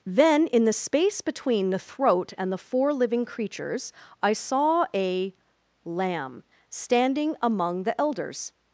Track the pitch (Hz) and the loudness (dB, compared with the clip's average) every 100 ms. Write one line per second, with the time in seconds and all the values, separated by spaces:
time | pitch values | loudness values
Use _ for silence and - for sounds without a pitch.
0 | - 185 320 302 330 233 226 214 - 285 | 0 4 6 6 4 4 4 2 0 2
1 | 381 - - - 269 220 190 190 - - | 2 0 -6 -4 -2 0 0 -2 -6 0
2 | 262 180 175 - 190 190 - 254 277 285 | 2 2 0 -6 -4 -4 -2 0 0 2
3 | 240 240 233 - 208 - 143 233 - - | 0 0 -2 -6 -8 -6 -6 -6 -8 -16
4 | - - 202 214 - 269 302 330 - 196 | -20 -2 0 0 -2 0 2 2 0 0
5 | 185 185 190 _ _ _ _ _ 170 170 | 0 -2 -4 _ _ _ _ _ -8 -4
6 | 190 170 135 123 _ _ _ - - 240 | -2 -4 -8 -12 _ _ _ -14 0 2
7 | 254 277 302 - 240 208 175 180 185 - | 2 0 -2 0 0 0 0 -2 -2 -2
8 | 302 220 - - - _ _ | -2 -2 -8 -10 -14 _ _